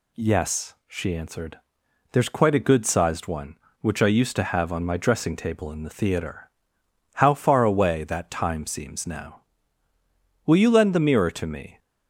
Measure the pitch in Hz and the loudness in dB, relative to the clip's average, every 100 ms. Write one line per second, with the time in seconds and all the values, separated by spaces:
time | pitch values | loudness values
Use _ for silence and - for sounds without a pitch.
0 | _ - 110 101 78 - - _ _ - | _ -4 0 2 0 -6 -10 _ _ -8
1 | 101 82 82 - 80 - _ _ _ _ | -6 -6 -8 -12 -12 -14 _ _ _ _
2 | _ 123 - - 156 147 - 131 107 101 | _ -2 -2 2 2 4 4 2 2 0
3 | 85 80 - 78 71 - _ _ 110 101 | 0 -2 -8 -8 -10 -18 _ _ -4 2
4 | 104 110 127 - 90 90 85 85 87 87 | 2 2 0 -2 -2 -2 -2 -4 -4 -2
5 | - 113 - 80 87 82 76 78 78 - | 0 0 -4 -6 -8 -8 -10 -10 -12 -4
6 | 104 90 80 - - _ _ _ _ _ | -2 -2 -4 -14 -20 _ _ _ _ _
7 | _ - 139 147 - 135 113 98 92 80 | _ 2 4 4 2 4 4 4 2 0
8 | 76 82 - - 87 78 78 - 71 - | -6 -8 -8 -6 -4 -4 -8 -10 -12 -12
9 | - 78 76 - _ _ _ _ _ _ | -10 -10 -14 -20 _ _ _ _ _ _
10 | _ _ _ _ - 170 233 226 208 175 | _ _ _ _ 2 4 6 6 4 4
11 | 147 127 85 - 82 73 - _ _ _ | 4 4 2 -2 -8 -8 -14 _ _ _